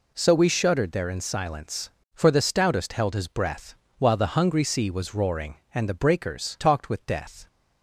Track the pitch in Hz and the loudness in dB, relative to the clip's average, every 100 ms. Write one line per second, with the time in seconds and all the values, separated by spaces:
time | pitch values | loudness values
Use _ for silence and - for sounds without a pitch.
0 | _ - - 165 175 - 185 165 95 98 | _ 0 4 6 4 4 0 0 -2 -2
1 | 90 92 - 101 90 76 76 - - _ | -4 -4 -6 -6 -6 -10 -10 -12 -12 _
2 | _ - 165 143 - - 185 107 - - | _ 2 4 4 0 0 2 0 -4 -2
3 | 107 101 87 - 87 73 - - _ _ | -2 -2 -4 -4 -4 -6 -16 -20 _ _
4 | 127 107 104 156 180 156 147 - 104 87 | 2 4 0 2 2 0 -2 -2 -2 -4
5 | 90 104 98 82 76 - _ 123 107 90 | -4 -2 -2 -2 -8 -14 _ -4 -4 0
6 | 139 175 92 71 - - 160 147 - 110 | 0 0 -2 -8 -10 0 2 2 0 -6
7 | - 80 - - - _ _ _ | -4 -6 -6 -20 -20 _ _ _